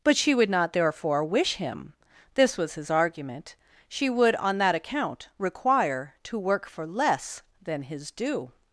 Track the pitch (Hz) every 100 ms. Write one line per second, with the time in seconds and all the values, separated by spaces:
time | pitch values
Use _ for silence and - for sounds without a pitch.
0 | 302 285 302 262 214 185 170 180 165 -
1 | 160 147 156 220 359 - 151 101 - _
2 | _ - _ - 254 - 160 - 147 160
3 | 170 160 139 127 - - _ _ _ -
4 | 269 240 233 226 196 196 190 165 - 285
5 | 190 - - _ 190 - 254 269 170 131
6 | 139 _ - 226 185 196 - - 160 196
7 | 285 143 - - _ _ - 151 135 147
8 | 147 - 254 240 127 _ _